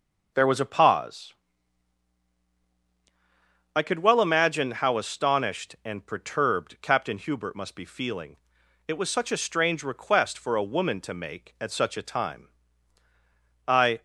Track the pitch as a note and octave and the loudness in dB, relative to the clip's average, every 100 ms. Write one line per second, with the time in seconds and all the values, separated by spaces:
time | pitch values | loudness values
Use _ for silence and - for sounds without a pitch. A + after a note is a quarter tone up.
0 | _ _ _ - C3+ C3 C3 - D#3 F2 | _ _ _ 2 2 2 -2 6 6 6
1 | A#1+ - - _ _ _ _ _ _ _ | -2 -14 -20 _ _ _ _ _ _ _
2 | _ _ _ _ _ _ _ _ _ _ | _ _ _ _ _ _ _ _ _ _
3 | _ _ _ _ _ _ _ D#3 D#3 E3+ | _ _ _ _ _ _ _ -4 -2 2
4 | G3 A#3+ F#3 D#3+ E3 D3+ C3 A2+ C3+ A#2 | 4 4 4 4 4 2 -4 0 0 0
5 | G2+ - C#3+ C#3 A#2 F2+ - - A2 G#2 | -4 -2 2 2 0 -6 -14 -14 -10 -10
6 | - G2 - - C#3 F#2+ D#2+ - - C3+ | -8 -10 -6 -2 0 0 -4 -14 0 0
7 | - G2 D#3 C3+ G2+ G2+ G2 - E2+ - | 0 -8 -6 -6 -8 -8 -12 -12 -16 -8
8 | B2+ F#2+ D2+ C#2+ _ _ _ _ - D#3 | -6 -6 -10 -18 _ _ _ _ -8 -4
9 | F#3 - A#3+ G#3 - E3 E3 D#3+ C#3 - | -2 -2 -2 -6 -4 0 0 0 -6 -10
10 | - G3+ - - B2+ A2 G2+ D3 F3+ G2 | 2 2 2 -4 -2 -2 0 -2 -2 -4
11 | - F2+ D#2+ E2+ - _ A#2 - A#2 - | -6 -8 -8 -12 -18 _ -8 -2 -2 -2
12 | - B2+ G2 B1+ B1 _ _ _ _ _ | -6 -6 -6 -8 -20 _ _ _ _ _
13 | _ _ _ _ _ _ - B2+ B2 A2+ | _ _ _ _ _ _ 2 4 4 2